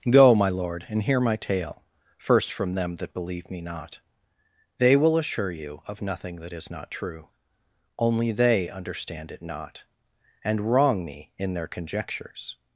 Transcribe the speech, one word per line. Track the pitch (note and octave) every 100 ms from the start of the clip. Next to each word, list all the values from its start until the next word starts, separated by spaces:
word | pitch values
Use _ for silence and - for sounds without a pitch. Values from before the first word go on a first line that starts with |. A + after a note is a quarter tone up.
| B2
Go, | C3 C3
my | A2 G2
lord, | F#2 F2 E2+ -
and | G#2+
hear | G#2 C3
my | B2
tale | A2 - F#2+ D#2+ - _ _ _ _
first | - A#2 -
from | - F#2
them | F#2 F2+ E2+
that | F2+
believe | - F2 F2+ -
me | F2+
not. | E2+ E2+ E2+ - _ _ _ _ _ _ _ _
They | B2
will | C#3 D#3+ D#3+
assure | D#3 - G2
you | E2 D2 D2+ -
of | G#2
nothing | G2 F2 F2+ E2+
that | E2
is | E2+ -
not | E2 -
true, | - F#2+ D#2+ D2+ _ _ _ _ _ _ -
only | A#2 A2+ A#2
they | G#2+ B2 G#2+ F2+
understand | F#2+ F2+ E2+ - D#2+ D#2
it | D#2
not, | E2 D#2 D#2 - - _ _ _ _ _
and | G#2+ G#2+
wrong | G#2+ B2+ C#3+ G2+
me | E2 C#2+ - -
in | F#2+
their | F2+ D#2+
conjectures. | - E2 G#2 - - - - - - _